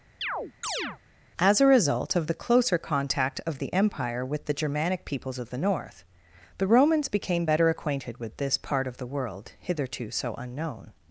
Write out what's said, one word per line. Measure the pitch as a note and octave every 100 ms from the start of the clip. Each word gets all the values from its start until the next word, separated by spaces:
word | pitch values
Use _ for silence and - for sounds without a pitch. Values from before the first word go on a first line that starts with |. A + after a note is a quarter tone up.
| _ _ - F#5+ F#4+ _ - C#5+ D4 D#3+ _ _ _ -
As | F#3+ G3+
a | C4+
result | C4 D3+ B2 - F3
of | D#3
the |
closer | E3 - A#3+ - E3+
contact | - D3 C#3 - C3 - -
of | C3+
the | D3
Empire | F#3 G#3 - B2 A#2+ B2+
with | D3 -
the |
Germanic | C#3+ D3+ D3 E3 F#3
peoples | - C#3 C3 B2+
of | A#2
the | B2+
North, | F#3 D#3 A2+ - - _ _ - - -
the | F#3+
Romans | A#3 D4+ D#4 C#4+
became | G#3 - E3+
better | E3 D#3 E3
acquainted | D#3+ D3+ C#3 B2 A#2
with | A2+ -
this | C#3 -
part | - C#3 C3+
of | A#2+
the | B2+
world | C#3+ B2 F#2 - -
hitherto | - D3+ C3 - A2+
so | - B2+
unknown. | - B2 B2+ D#3+ A2+ D2+ - _